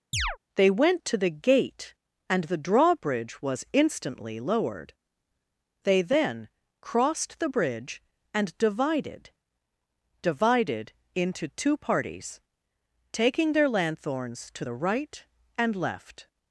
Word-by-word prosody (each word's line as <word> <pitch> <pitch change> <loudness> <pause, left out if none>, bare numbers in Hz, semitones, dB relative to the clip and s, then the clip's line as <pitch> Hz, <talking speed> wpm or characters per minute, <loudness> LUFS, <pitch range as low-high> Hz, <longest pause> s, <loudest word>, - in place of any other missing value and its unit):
They 195 -1 +8
went 320 - +3
to 230 - 0
the 190 -3 +2
gate 260 - +1 0.3
and 185 -2 +2
the 175 +2 -3
drawbridge 180 - +2
was 135 -2 -4
instantly 145 - 0
lowered. 215 - -2 0.9
They 190 -1 +5
then 170 - 0 0.3
crossed 265 +7 0
the 330 - 0
bridge 135 - -3 0.3
and 205 -6 -1
divided 260 +7 -1 0.9
divided 175 - +1 0.2
into 180 -2 -2
two 290 - 0
parties, - - -3 0.7
taking 300 +7 +2
their 300 -2 +5
lanthorns 155 - -3
to - - -8
the 120 - -6
right 200 - -3 0.3
and 230 -3 +1
left. 160 -4 -6
195 Hz, 110 wpm, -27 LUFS, -, 0.9 s, They